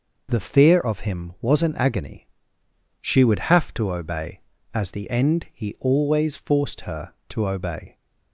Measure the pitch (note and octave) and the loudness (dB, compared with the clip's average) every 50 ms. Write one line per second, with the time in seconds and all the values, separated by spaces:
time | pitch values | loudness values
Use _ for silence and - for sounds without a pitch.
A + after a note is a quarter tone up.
0 | _ _ _ _ _ - B2 A2+ - - - C#3+ C#3+ D#3 F3+ - - A#2 G#2+ - | _ _ _ _ _ -2 -2 -2 -2 2 4 6 6 6 6 4 2 -2 -4 -2
1 | - G#2 F#2 F2 F2 F2 F2 _ - A2+ D3 D3 E3+ D#3+ - - B2 C3+ A2+ F2+ | -2 -4 -4 -4 -6 -10 -10 _ 0 2 2 2 2 0 0 0 -2 0 0 -2
2 | D2 C2+ - - _ _ _ _ _ _ _ _ _ _ _ _ _ _ _ _ | -6 -6 -14 -16 _ _ _ _ _ _ _ _ _ _ _ _ _ _ _ _
3 | - - - C3+ C3 A#2 G#2+ F#2 - - F3 F3 - - - - A2+ F#2+ F2+ F2 | -8 0 4 4 6 6 4 0 2 2 2 2 2 0 -4 -4 -4 -4 -4 -6
4 | D#2+ D#2+ E2+ D#2+ D#2+ D#2+ E2+ _ _ _ _ _ _ _ - A2+ G2+ - - G#2 | -6 -6 -6 -6 -6 -8 -12 _ _ _ _ _ _ _ -4 -2 -2 -2 -4 -6
5 | G2+ - A#2+ A#2+ B2+ D3 E3 E3+ - - _ _ G#2+ G#2 - _ - C3 C3 D3 | -6 -4 -2 0 2 2 0 0 -4 -8 _ _ -8 -8 -6 _ -2 0 0 2
6 | D3+ C#3+ D3+ D3+ D#3 D#3 D3 - _ - D3 C#3+ C#3+ - - - - - E2 D#2 | 2 0 0 0 0 -2 -4 -6 _ 0 0 0 2 0 -2 -2 -2 -8 -8 -8
7 | - - _ _ _ _ - A2 G#2+ G2 F#2+ F#2 F2+ F2 D#2+ D#2+ F2+ - _ _ | -8 -12 _ _ _ _ -4 -2 -2 -2 -2 -4 -4 -6 -6 -8 -12 -16 _ _
8 | _ _ _ _ _ _ | _ _ _ _ _ _